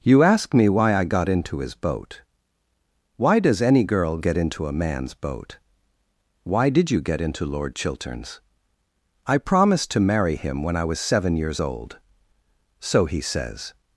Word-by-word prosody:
You 135 +4 +8
ask 205 -3 +4
me 115 -4 +7
why 110 +1 +3
I 95 -2 +1
got 90 +2 -1
into 90 -5 -2
his 65 -3 -8
boat. - - -7 1.0
Why 215 +4 +4
does 165 - +2
any 125 +1 +5
girl 90 -8 -1
get 85 +1 -2
into 80 -1 -3
a 75 - -6
man's 75 -5 -4
boat? - - -10 0.9
Why 130 +4 +2
did 170 +5 +3
you - - +1
get 80 -3 -4
into 80 -1 -4
Lord 70 -2 -6
Chiltern's?" - - -8 0.9
"I 140 +2 +3
promised 185 +3 +3
to 100 -4 +2
marry 100 -8 +1
him 70 0 -6
when 85 +2 -3
I 85 - -2
was 80 -1 -4
seven 90 -2 +1
years 80 -1 -4
old; - - -7 0.8
so - - +2
he - - -5
says." - - -6
90 Hz, 170 wpm, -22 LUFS, 80-125 Hz, 1.0 s, You